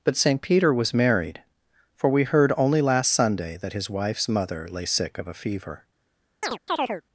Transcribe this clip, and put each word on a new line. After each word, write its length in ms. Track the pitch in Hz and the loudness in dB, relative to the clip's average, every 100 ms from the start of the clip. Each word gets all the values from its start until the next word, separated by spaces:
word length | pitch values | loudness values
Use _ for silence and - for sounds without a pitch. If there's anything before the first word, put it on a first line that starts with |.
"But 140 | - 135 | -2 2
Saint 240 | 147 139 | 2 2
Peter 320 | - 185 175 | 2 4 4
was 220 | 123 113 | 2 2
married, 480 | 120 123 107 78 - _ _ _ _ _ | 2 4 2 0 -10 _ _ _ _ _
for 140 | _ 139 | _ 0
we 140 | 139 | 2
heard 280 | 135 151 139 139 | 2 4 4 4
only 240 | 135 156 | 2 2
last 300 | 139 127 127 | 2 2 0
Sunday 460 | - 113 98 82 85 | 2 2 0 -4 -8
that 160 | 98 | -8
his 160 | 104 98 | -6 -6
wife's 380 | 98 104 110 - | -4 -4 -2 0
mother 400 | 107 92 82 82 | 0 -2 -6 -8
lay 180 | 90 | -8
sick 340 | 87 - 87 - | -4 -2 -2 -6
of 80 | 82 | -12
a 60 | |
fever." 520 | 82 110 98 - 76 _ _ _ _ _ _ 339 - - 320 247 185 _ | -8 -6 -6 -8 -14 _ _ _ _ _ _ -8 -8 -6 -4 -4 -6 _